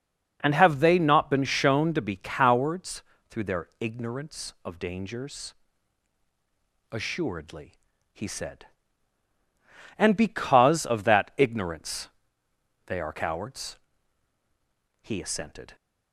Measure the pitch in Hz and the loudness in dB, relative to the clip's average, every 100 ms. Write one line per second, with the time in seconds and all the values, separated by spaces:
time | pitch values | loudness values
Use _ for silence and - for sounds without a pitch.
0 | _ _ _ _ 143 147 185 139 165 180 | _ _ _ _ 0 6 6 6 4 4
1 | 151 151 - 139 139 - 143 139 160 156 | 4 4 4 -2 0 0 2 2 2 -2
2 | 101 98 - - 127 123 143 180 - - | -4 -8 -8 2 4 4 0 -6 -10 -16
3 | _ _ _ 113 98 90 80 _ 117 120 | _ _ _ -8 -4 -6 -8 _ -8 -6
4 | 117 123 156 - - _ - 85 92 90 | -10 -10 -12 -14 -16 _ -16 -10 -8 -8
5 | 98 117 143 - - _ _ _ _ _ | -10 -10 -12 -14 -18 _ _ _ _ _
6 | _ _ _ _ _ _ _ _ _ 113 | _ _ _ _ _ _ _ _ _ -10
7 | - - 147 85 76 80 73 _ _ _ | -8 -6 -6 -8 -12 -18 -20 _ _ _
8 | _ _ 196 - 73 - - _ _ _ | _ _ -10 -8 -12 -14 -20 _ _ _
9 | _ _ _ _ _ _ _ - - - | _ _ _ _ _ _ _ -20 -20 0
10 | 214 190 226 - - 131 131 160 - 113 | 2 4 0 -2 4 6 6 4 -2 -2
11 | 101 104 - - 131 113 90 80 - - | 4 4 2 0 0 0 -6 -8 -10 -12
12 | - _ _ _ _ _ _ _ _ 92 | -14 _ _ _ _ _ _ _ _ -6
13 | 78 - 90 80 110 - - - _ _ | -6 -6 -6 -6 -10 -12 -16 -16 _ _
14 | _ _ _ _ _ _ _ _ _ _ | _ _ _ _ _ _ _ _ _ _
15 | - 95 - - 76 - 64 _ _ _ | -8 -8 -6 -10 -10 -16 -20 _ _ _
16 | _ | _